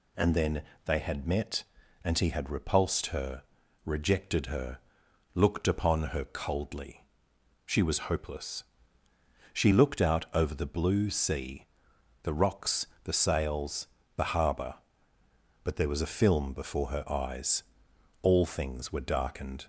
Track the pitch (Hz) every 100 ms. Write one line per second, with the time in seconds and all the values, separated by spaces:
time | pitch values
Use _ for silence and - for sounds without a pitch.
0 | _ - 85 80 78 73 - - - 78
1 | 76 73 76 95 - - - - _ _
2 | 87 85 85 78 69 71 - 95 92 -
3 | - 76 67 65 _ _ _ _ - 78
4 | 76 95 - 82 71 71 64 65 _ _
5 | _ _ _ 90 101 - - 85 85 80
6 | 76 76 71 - - 73 71 73 69 -
7 | _ _ _ _ _ _ - 110 82 76
8 | - 78 - 69 - - - _ _ _
9 | _ _ _ _ - - 110 98 143 -
10 | 85 82 - 82 78 71 69 85 87 101
11 | 104 - - 73 65 69 _ _ _ _
12 | _ _ - 76 95 - - - - -
13 | - - - 78 78 76 71 - - _
14 | _ - - 87 78 67 64 - _ _
15 | _ _ _ _ _ _ - - 78 73
16 | 80 - 107 78 67 65 - 76 69 73
17 | 69 71 65 65 67 - - _ _ _
18 | _ _ 95 90 87 - 67 64 - 76
19 | 67 69 65 - 67 67